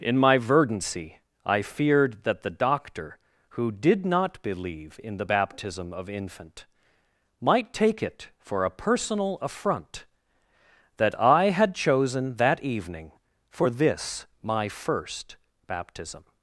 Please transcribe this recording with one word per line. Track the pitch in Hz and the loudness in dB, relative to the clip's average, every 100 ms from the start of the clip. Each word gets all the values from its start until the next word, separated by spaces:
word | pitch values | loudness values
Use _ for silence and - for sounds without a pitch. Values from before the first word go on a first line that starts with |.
In | 113 131 | 2 4
my | 135 131 | 6 6
verdancy | 113 147 135 107 - 90 78 - _ _ | 6 4 4 -2 -4 -8 -10 -18 _ _
I | - 104 | 0 0
feared | 101 - 147 143 135 107 | 0 -2 2 4 2 0
that | 117 - | -4 -2
the | 101 | -6
Doctor, | 85 127 139 - - 76 - _ _ _ | -2 0 0 -4 -12 -14 -16 _ _ _
who | - 120 | -6 -4
did | 101 143 208 185 | 0 2 2 2
not | 175 185 - | 0 -2 -6
believe | 107 92 90 78 78 - | -8 -6 -8 -10 -14 -14
in | 110 101 | -12 -8
the | |
baptism | 98 104 98 - 104 92 87 | 0 2 0 -4 -10 -8 -10
of | 87 92 | -10 -8
infant, | 101 98 - 80 - - _ _ _ _ _ _ _ | -8 -10 -12 -18 -20 -20 _ _ _ _ _ _ _
might | 123 220 220 | 2 2 0
take | - 214 220 | 2 2 2
it | 92 - - _ | -6 -8 -20 _
for | - 98 92 | -6 -2 -2
a | |
personal | - - 233 - 208 196 185 | -2 0 0 0 -4 -4 -4
affront | 131 - 208 135 76 - - _ _ _ _ _ _ _ _ - | -8 -4 -2 -2 -6 -20 -20 _ _ _ _ _ _ _ _ 0
that | 107 - | 0 4
I | 117 151 196 | 6 6 4
had | 175 214 | 4 0
chosen | 185 165 135 135 127 131 117 | 2 2 2 2 -2 -4 2
that | 123 165 | 2 2
evening | 139 113 87 85 80 _ _ _ _ | -2 -6 -6 -12 -14 _ _ _ _
for | - 127 | -2 -2
this | 117 151 87 - - - _ | 2 0 0 -8 -12 -16 _
my | 110 110 104 | -4 -2 -4
first | - - 120 78 - - - _ _ - | -6 -4 -4 -4 -14 -16 -20 _ _ -10
baptism. | 90 87 - 82 78 _ _ | -10 -10 -14 -14 -16 _ _